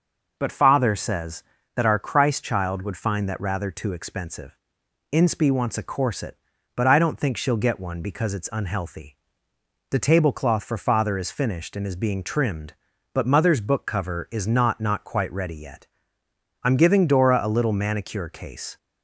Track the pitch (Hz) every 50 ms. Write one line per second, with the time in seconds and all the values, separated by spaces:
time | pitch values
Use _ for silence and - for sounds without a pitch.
0 | _ _ _ _ _ _ _ _ 139 127 - - 147 135 139 143 127 113 104 -
1 | - - 101 87 82 82 82 - _ _ _ _ _ _ _ - 113 110 107 104
2 | - - - 147 143 147 143 - - - 123 101 95 92 95 95 95 104 95 -
3 | - 113 104 104 101 95 92 - 98 98 95 95 101 98 - - - 104 90 85
4 | - - - 98 87 82 - - 69 69 _ _ _ _ _ _ _ _ _ _
5 | _ _ - 160 175 170 - _ 160 139 135 127 123 113 - 113 98 - - -
6 | 135 120 - - - 69 - _ _ _ _ _ _ _ _ - 123 131 135 160
7 | 170 160 - - - 139 120 - - 139 120 110 101 120 - - 92 87 85 85
8 | 82 87 - - 113 104 98 95 - - 107 107 104 85 104 101 87 - - 82
9 | 73 71 _ _ _ _ _ _ _ _ _ _ _ _ _ _ _ _ - 127
10 | - - 160 170 151 147 - - - 120 110 104 - - 113 104 - - 117 110
11 | 110 104 98 95 90 - - - 139 117 92 85 - - - 101 98 98 92 87
12 | 113 107 98 95 90 - - 147 139 110 85 78 76 76 - _ _ _ _ _
13 | _ _ _ 135 113 123 135 156 156 175 160 120 101 107 139 - _ - - 101
14 | 87 90 87 87 - _ - 110 92 104 117 127 123 117 - _ 107 107 104 -
15 | _ - - 107 98 - 82 95 92 85 82 76 73 71 67 - - _ _ _
16 | _ _ _ _ _ _ _ _ _ _ _ _ - 123 131 127 160 175 196 196
17 | 185 139 139 131 131 131 127 123 - 107 107 117 117 113 104 98 101 104 107 104
18 | 101 - - 101 87 82 - - - 71 62 - - - - _ _ _ _ _